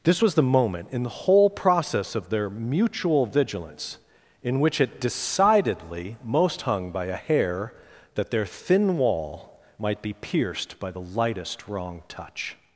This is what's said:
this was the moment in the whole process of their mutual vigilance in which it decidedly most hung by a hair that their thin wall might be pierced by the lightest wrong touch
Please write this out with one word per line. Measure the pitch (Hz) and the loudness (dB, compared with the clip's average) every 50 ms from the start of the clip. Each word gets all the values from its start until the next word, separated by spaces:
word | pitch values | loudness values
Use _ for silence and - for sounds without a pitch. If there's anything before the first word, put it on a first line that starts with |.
| _ | _
this | 165 180 - | 4 4 4
was | 226 202 - | 2 4 4
the | 165 135 | 4 4
moment | 127 131 131 123 104 87 87 87 - - | 6 4 4 4 2 -2 -4 -8 -6 -4
in | 123 123 | -4 -4
the | 120 | -4
whole | - - - - 190 202 202 196 | -6 -4 2 6 6 6 6 6
process | 202 - - 190 180 175 151 - - 107 95 - - | 2 2 2 4 4 4 0 0 -2 -2 -2 -2 -4
of | 110 87 - | -6 -2 -2
their | 110 107 104 98 | -2 -2 -2 -4
mutual | 98 110 113 120 135 175 226 - - - - 175 156 143 127 | -4 -6 -4 -2 0 0 0 0 -2 -2 0 2 2 2 2
vigilance | 104 101 143 139 - - 92 82 76 - - - - - - _ _ _ _ _ _ _ _ - | 2 2 0 0 0 -4 -8 -8 -10 -14 -14 -14 -14 -14 -18 _ _ _ _ _ _ _ _ -4
in | 123 131 135 | -2 0 2
which | 147 156 - - | 2 2 2 2
it | 139 - - - | 0 0 0 -4
decidedly | - 120 - - - - - - 196 208 220 208 170 120 95 - - 82 85 85 87 98 113 113 131 | -4 -4 -4 -4 -8 -4 2 4 4 6 6 4 4 2 -2 -4 -8 -10 -10 -8 -8 -10 -12 -12 -6
most | 113 120 151 180 175 - - | -2 2 2 2 2 0 -4
hung | - 127 110 95 92 90 | -2 -2 -2 -2 -4 -6
by | 85 95 90 | -6 -4 -4
a | 92 90 | -4 -6
hair | - - - 156 143 104 90 87 92 107 117 - - - - - - - _ _ | -8 -2 0 2 2 2 0 -2 -4 -6 -8 -12 -20 -20 -20 -20 -20 -20 _ _
that | - 101 - | -4 -4 -2
their | - 113 104 | -2 -2 -2
thin | 98 - - - - 180 202 208 196 180 | -4 -8 -16 0 2 4 4 4 2 2
wall | 156 131 117 92 80 78 73 78 87 - - - _ _ _ _ - | 2 2 0 0 0 -4 -8 -10 -14 -16 -20 -20 _ _ _ _ -4
might | 107 104 104 - | -2 -2 -2 -2
be | - 104 | -6 -8
pierced | 101 _ - - - 165 123 92 82 - - - - _ | -8 _ -8 -2 0 0 0 0 -2 -6 -10 -10 -10 _
by | 101 95 | -10 -8
the | 87 92 | -8 -10
lightest | 90 90 92 117 117 117 110 95 87 - - - - | -12 -6 -2 -2 -2 -2 -2 -6 -8 -10 -12 -12 -10
wrong | - 104 95 90 90 87 85 - _ | -8 -8 -6 -6 -8 -10 -12 -16 _
touch | - - - - _ - - - - _ _ _ _ | -14 -14 -14 -14 _ -12 -12 -12 -12 _ _ _ _